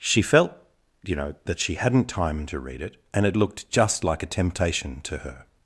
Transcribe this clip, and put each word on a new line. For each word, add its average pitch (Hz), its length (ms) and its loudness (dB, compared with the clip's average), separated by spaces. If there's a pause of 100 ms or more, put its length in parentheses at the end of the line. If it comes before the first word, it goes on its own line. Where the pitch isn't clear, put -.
She - 200 4
felt, 170 280 6 (520)
you 90 120 -2
know, 73 200 -6 (100)
that 87 140 -4
she - 160 -4
hadn't 127 340 2
time 76 380 -2
to 78 100 -8
read 65 240 -10
it; - 160 -10 (160)
and 101 100 2
it 101 120 2
looked - 340 0
just - 340 2
like 82 200 0
a - 20 -6
temptation 85 800 -2
to - 160 -8
her. 64 260 -14 (200)